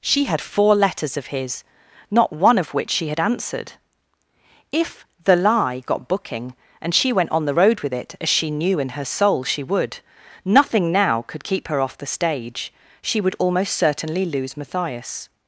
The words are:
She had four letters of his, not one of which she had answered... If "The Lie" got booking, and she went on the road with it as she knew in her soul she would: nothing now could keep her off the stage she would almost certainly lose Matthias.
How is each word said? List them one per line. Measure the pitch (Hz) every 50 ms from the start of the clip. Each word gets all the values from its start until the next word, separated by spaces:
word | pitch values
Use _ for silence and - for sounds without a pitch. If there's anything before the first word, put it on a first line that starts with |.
She | - - - 277 285
had | 220 170 151
four | - - - 208 208 208 208
letters | 208 202 185 - - 160 135 -
of | 147 131
his, | - 143 135 131 127 - - - _ _ _ _ _ _ - - _
not | 202 233 - - 151
one | 151 175 226 247
of | 208 160 - -
which | 139 - -
she | - - 170 151
had | 151 -
answered... | 165 208 240 226 - - - - - - - _ _ _ _ _ _ _ _ _ _ _ _ _ _ _ _ _ _ _
If | - 320 330 - - - - _ _ _ _
"The | - 180
Lie" | 175 180 208 233 226 160 127 127 127
got | 127 - 131 - 127
booking, | _ 185 202 _ - 131 113 120 127 - _ _ _ _ _
and | - 165 165
she | - - 262
went | 240 196 170 -
on | - 160 156
the | 147
road | 139 156 185 214 233 -
with | - 139
it | 127 123 - - - _
as | - -
she | - - - 156
knew | 151 147 160 185 190 156
in | 135 131
her | 127 147 139
soul | - - - 202 208 180 131
she | 131 - - -
would: | 135 131 - - 139 117 - - _ _ _ - - - - - _
nothing | 185 202 262 285 - - 208 175 165
now | 170 196 202 160 117 113
could | 120 - - 151
keep | - - 190 - -
her | - 156 139
off | 135 131 -
the | - 147
stage | - - - 175 165 156 131 117 120 123 - - - _ _ _ _ - _
she | - - - 220
would | 185 185 - -
almost | 180 180 180 180 196 - -
certainly | - 175 151 143 - - 156 160 185 190
lose | 175 143 135 131 131 -
Matthias. | 147 143 - - 185 180 151 127 120 120 - - - - _ _ _ _